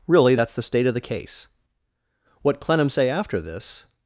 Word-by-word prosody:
Really 130 -7 +7
that's 115 -2 +1
the 120 - -5
state 120 +2 +1
of 125 - +2
the 120 - -4
case.' - - -9 0.9
What 145 0 0
Clennam 155 -3 +2
say 130 -1 +1
after 205 +9 -3
this? - - -6
130 Hz, 180 wpm, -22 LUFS, 120-150 Hz, 0.9 s, Really